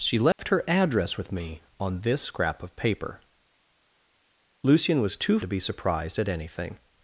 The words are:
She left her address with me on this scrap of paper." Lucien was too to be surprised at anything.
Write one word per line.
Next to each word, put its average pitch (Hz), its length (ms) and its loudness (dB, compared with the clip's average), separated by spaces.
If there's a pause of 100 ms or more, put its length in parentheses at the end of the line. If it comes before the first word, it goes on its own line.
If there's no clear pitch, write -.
She - 160 0
left 135 320 2
her 185 180 2
address 156 480 2
with - 160 -8
me 82 300 -6 (180)
on 92 220 -2
this 117 220 0
scrap - 400 -2
of 87 120 -14
paper." - 460 -2 (1400)
Lucien 151 360 4
was 104 160 0
too - 260 0
to 90 60 -6
be 98 100 -2
surprised 82 600 -2
at 101 80 0
anything. 85 500 -6 (260)